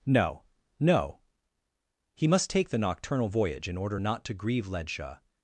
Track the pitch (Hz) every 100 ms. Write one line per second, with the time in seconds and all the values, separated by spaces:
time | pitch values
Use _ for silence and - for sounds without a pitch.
0 | - 127 82 71 _ _ _ _ 156 156
1 | 71 - _ _ _ _ _ _ _ _
2 | _ _ 156 185 - 196 185 117 101 87
3 | - 139 110 110 98 67 - 90 101 101
4 | 104 113 - 98 104 123 95 92 76 -
5 | 69 69 _ _